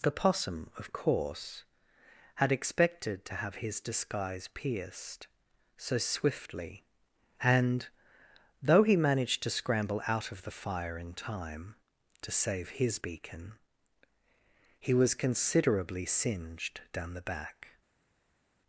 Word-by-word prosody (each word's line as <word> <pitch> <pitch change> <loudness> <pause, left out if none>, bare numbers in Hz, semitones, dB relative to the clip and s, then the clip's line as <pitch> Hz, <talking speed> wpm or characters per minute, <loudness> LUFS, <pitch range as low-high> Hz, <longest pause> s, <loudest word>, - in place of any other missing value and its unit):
The 150 - +4
Possum, 145 - 0
of - - -11
course, - - -2 0.7
had 140 0 +3
expected 135 - +2
to - - -8
have 100 - -4
his 110 -2 -4
disguise 95 -5 -3
pierced 105 -10 -7 0.5
so - - -1
swiftly, - - -2 0.6
and, 125 0 +4 0.7
though 180 +8 +9
he 215 -2 +7
managed 140 -6 +3
to - - -1
scramble 105 -3 0
out 110 -1 -1
of 95 - -12
the - - -9
fire 85 -4 -6
in 85 +1 -11
time 90 -2 -8 0.5
to - - -8
save 90 -3 +1
his 120 -5 0
beacon, 85 +2 -10 1.3
he 130 - +1
was 125 0 +6
considerably 105 - +2
singed 85 -7 -1
down 90 -1 -7
the 90 - -9
back. - - -9
105 Hz, 115 wpm, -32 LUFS, 90-125 Hz, 1.3 s, though